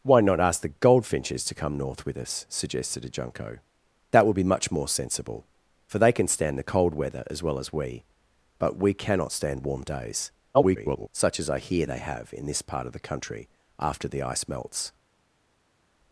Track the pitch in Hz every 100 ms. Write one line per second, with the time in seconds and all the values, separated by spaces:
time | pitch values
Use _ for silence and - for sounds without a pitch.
0 | 135 127 98 85 90 85 78 - 123 127
1 | 110 71 - 64 - - 76 71 67 -
2 | - 65 60 - - - - 65 - -
3 | 64 - 62 - 53 60 _ _ _ _
4 | _ 117 107 95 92 92 - 80 69 -
5 | 62 - 57 55 - _ _ _ _ 104
6 | 113 - 92 - 76 67 - 95 87 76
7 | 67 67 - 76 82 69 67 78 65 60
8 | _ _ _ _ _ _ 87 - 98 101
9 | - 95 73 - 78 65 69 67 67 69
10 | 58 - - _ _ 135 95 95 - 67
11 | - - 87 - 78 69 - 90 67 64
12 | 78 62 57 - 71 73 - 69 62 60
13 | - 71 - 55 57 _ _ - 76 71
14 | - 69 64 60 - 67 - - - _
15 | _ _ _ _ _ _ _ _ _ _
16 | _